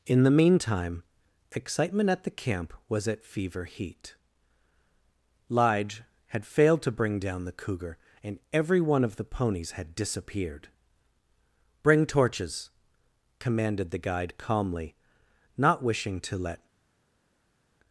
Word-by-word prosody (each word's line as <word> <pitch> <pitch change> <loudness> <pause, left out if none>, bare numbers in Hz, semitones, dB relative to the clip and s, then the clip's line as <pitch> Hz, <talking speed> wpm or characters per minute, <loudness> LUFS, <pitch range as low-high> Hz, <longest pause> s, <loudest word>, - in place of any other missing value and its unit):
In 125 0 +6
the 135 - +8
meantime, 110 - +4 0.5
excitement 195 +7 0
at 185 0 0
the - - -5
camp 90 - -4 0.2
was 110 -1 -2
at 110 0 -3
fever 95 -5 -7
heat. - - -12 1.3
Lige 110 -3 +2 0.3
had 110 -3 -6
failed 155 +5 +5
to - - -1
bring 105 -2 -1
down 90 -2 -5
the 90 - -7
cougar 90 -2 -8 0.3
and 105 -1 -9
every 160 +4 +4
one 150 -5 +3
of 110 -5 -2
the 110 - -5
ponies 95 -8 -3
had 80 - -11
disappeared. 95 -5 -5 1.1
"Bring 155 +1 +7
torches!" 120 - 0 0.7
commanded 110 -6 -1
the 95 - -4
guide 90 -1 -4
calmly, 90 -8 -3 0.6
not - - +4
wishing 110 -5 -1
to 100 - -5
let 85 -2 -6
105 Hz, 125 wpm, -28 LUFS, 90-125 Hz, 1.3 s, the